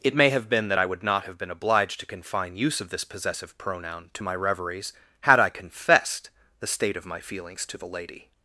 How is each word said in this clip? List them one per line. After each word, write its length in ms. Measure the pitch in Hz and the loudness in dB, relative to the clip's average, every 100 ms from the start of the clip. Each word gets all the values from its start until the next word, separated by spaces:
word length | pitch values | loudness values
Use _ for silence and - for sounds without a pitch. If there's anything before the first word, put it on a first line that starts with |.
It 120 | 135 | 2
may 160 | 143 139 | 6 6
have 180 | 135 110 | 4 2
been 180 | 117 107 | 0 2
that 100 | 95 | 2
I 80 | |
would 180 | 92 90 | 2 0
not 240 | 104 101 95 | 0 0 -2
have 140 | 87 | -12
been 100 | 90 | -10
obliged 500 | 85 107 107 101 - | -4 2 2 2 -4
to 60 | - | -12
confine 500 | 98 - 101 90 92 | -14 -6 -4 -4 -2
use 240 | 143 - | -2 -2
of 100 | 95 | -6
this 140 | 92 | -8
possessive 540 | - 98 95 85 90 _ | -8 -6 -6 -6 -12 _
pronoun 540 | 101 90 85 85 85 | -8 -6 -8 -10 -12
to 100 | - | -8
my 120 | 98 | -6
reveries 580 | 92 98 92 87 92 - - _ _ | 0 0 0 -4 -8 -10 -14 _ _
had 180 | - 131 | 6 8
I 80 | 98 | 6
confessed 800 | - 92 - - 170 - - - _ _ _ | 0 -14 -6 4 4 4 -10 -12 _ _ _
the 60 | 113 | -8
state 320 | - 110 98 | -2 -2 -2
of 80 | 95 | -8
my 140 | 85 | -12
feelings 440 | - 98 87 95 - | -10 -12 -12 -10 -10
to 120 | 92 | -10
the 80 | 90 | -10
lady. 420 | 90 87 - _ _ | -10 -10 -16 _ _